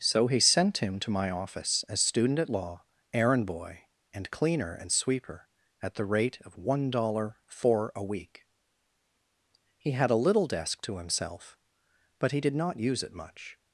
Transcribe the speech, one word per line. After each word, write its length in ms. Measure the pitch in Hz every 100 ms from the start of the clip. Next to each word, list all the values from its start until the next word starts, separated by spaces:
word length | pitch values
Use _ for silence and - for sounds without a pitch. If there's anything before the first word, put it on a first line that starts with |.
So 220 | - 110
he 140 | 123 127
sent 400 | - - 196 -
him 200 | 101 98
to 100 | -
my 180 | 98 95
office 560 | 90 95 92 - - -
as 140 | 107
student 380 | - 120 120 147
at 100 | 156
law, 360 | 104 87 87 _ _ _
errand 340 | 120 117 131 95
boy, 360 | 82 85 87 _ _ _
and 160 | 101 95
cleaner 420 | - 156 165 87
and 180 | 80 87
sweeper, 580 | - - 131 - 78 _ _ _ _
at 140 | 95 -
the 100 | 101
rate 340 | 104 123 -
of 160 | 95 -
one 340 | 90 139 135
dollar 460 | 123 113 107 107 - _
four 460 | - 123 110 110
a 80 | 98
week. 440 | 101 101 - - _ _ _ _ _ _ _ _ _ _ _ _ _ _
He 140 | 151
had 200 | 131 127
a 60 | 117
little 320 | 147 214 160
desk 320 | 87 82 -
to 140 | - 95
himself, 600 | 85 - 85 85 - - _ _ _ _ _ _
but 140 | 131
he 80 | 143
did 140 | 143
not 260 | 143 175 120
use 220 | 117 123
it 100 | -
much. 460 | 85 80 - - - _